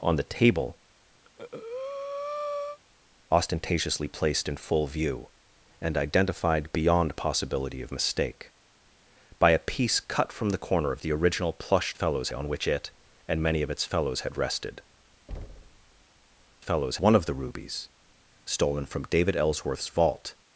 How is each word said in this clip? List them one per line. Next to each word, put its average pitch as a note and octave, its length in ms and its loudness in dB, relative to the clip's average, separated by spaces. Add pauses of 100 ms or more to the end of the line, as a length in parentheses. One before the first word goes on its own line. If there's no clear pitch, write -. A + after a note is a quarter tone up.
On E2 120 4
the D#2+ 80 0
table, D#2+ 540 4 (2500)
ostentatiously E2 760 -2
placed D2+ 400 -2
in D2 120 -4
full D#2 300 0
view, C#2+ 420 -4 (500)
and D#2+ 160 -2
identified D#2+ 760 2
beyond D#2+ 420 4
possibility C2+ 680 -2
of A#1+ 120 -8
mistake - 580 -4 (880)
by E2+ 140 8
a D#2+ 60 6
piece - 420 0
cut - 320 -2
from G#2+ 180 -2
the F#2+ 80 0
corner D#2+ 340 2
of B1+ 80 -6
the D#2 120 -2
original E2+ 420 2
plush - 400 0
fellows C#2+ 400 -2
on C2+ 160 -4
which D2 200 -2
it D2 240 -2 (360)
and E2 140 0
many D#2 220 2
of D2 80 -2
its - 120 -4
fellows C#2+ 380 0
had C#2 160 -6
rested, - 460 -4 (1800)
fellows C#2+ 400 -2
one G#2+ 160 6
of E2 80 4
the D#2 100 -2
rubies - 540 -8 (560)
stolen C#2+ 400 0
from C#2 200 -6
David F2 300 4
Ellsworth's D2+ 540 0
vault! - 460 2 (220)